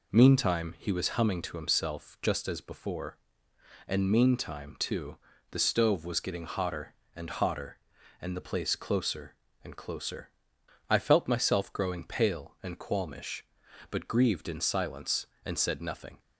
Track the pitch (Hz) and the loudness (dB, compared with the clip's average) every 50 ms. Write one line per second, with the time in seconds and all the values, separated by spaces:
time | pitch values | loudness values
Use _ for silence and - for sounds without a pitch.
0 | _ _ - 107 123 135 135 131 - 95 87 82 82 82 80 - - 104 92 87 | _ _ 6 8 10 10 10 8 4 2 0 0 -2 -6 -8 -6 -4 -2 -2 0
1 | 85 - - - 117 110 95 87 - - - 82 82 - - - - 78 76 76 | -2 -2 0 2 2 2 2 -2 -4 -6 -8 -6 -2 -2 -2 0 0 -2 -4 -6
2 | - - - _ - 110 98 - - - 87 80 - - 80 - - 104 90 80 | -10 -16 -16 _ 0 0 0 0 -2 -4 -6 -6 -8 -12 -14 -8 -6 -6 -4 -4
3 | 76 73 - _ _ _ _ _ _ _ _ _ _ - - - - - 98 101 | -6 -8 -10 _ _ _ _ _ _ _ _ _ _ -20 -20 -18 -6 -2 0 0
4 | 98 95 104 117 123 127 127 120 - - 78 73 71 73 73 - - - 110 90 | 2 4 6 6 6 6 4 2 -2 -8 -8 -8 -10 -12 -8 -8 -4 -2 -2 -4
5 | 73 71 76 _ _ - _ _ _ _ - - - - - 117 117 110 101 85 | -4 -6 -12 _ _ -20 _ _ _ _ -4 -2 -2 0 2 4 4 4 2 0
6 | 78 87 85 - - 95 87 85 82 80 - - 92 90 80 76 71 - _ _ | -2 -4 -6 -4 -4 -4 -6 -6 -8 -6 -4 -2 -2 -2 -2 -4 -8 -10 _ _
7 | _ _ _ 80 85 80 - - 101 90 80 73 71 69 - _ _ _ _ _ | _ _ _ -10 -8 -8 -2 0 0 0 0 -4 -8 -12 -14 _ _ _ _ _
8 | - - - _ 87 90 90 90 - - - 92 80 - - - - - 104 95 | -20 -20 -16 _ -6 -6 -6 -6 -6 -4 -4 -2 -2 -2 -4 -6 -2 -2 -2 0
9 | - - - 80 73 67 _ _ _ _ _ _ - 82 - - - - 82 80 | 0 -2 -6 -6 -10 -14 _ _ _ _ _ _ -14 -14 -14 -10 -8 -8 -8 -6
10 | - - 85 - - _ _ _ _ _ _ _ _ _ - _ _ _ 107 104 | -6 -8 -8 -10 -14 _ _ _ _ _ _ _ _ _ -20 _ _ _ 2 2
11 | - - 143 170 - - 123 117 - - 120 101 98 - _ - 95 92 90 87 | 6 6 4 6 6 2 0 0 2 2 2 2 2 -2 _ -2 -2 -2 -2 -6
12 | - - - - 117 104 90 78 71 - _ _ - 92 87 - - - 104 98 | -8 -8 0 2 2 2 2 -2 -8 -12 _ _ -8 -8 -8 -8 -4 -4 -2 -2
13 | 92 80 - - - - - - _ _ _ _ _ - - - - - - 92 | -2 -4 -6 -10 -10 -10 -10 -12 _ _ _ _ _ -20 -20 -20 -12 -6 -6 -6
14 | - - - 120 127 123 98 82 - 90 80 80 - - - 95 92 78 71 69 | -4 0 2 4 4 4 2 0 -4 -8 -6 -4 -4 -2 0 0 -2 -2 -6 -8
15 | 69 - - - - _ _ _ _ - 87 - - - 80 76 85 82 78 - | -6 -4 -4 -4 -4 _ _ _ _ -6 -2 -2 0 -2 -2 -4 -4 -6 -6 -8
16 | - - - - _ _ _ | -10 -16 -16 -18 _ _ _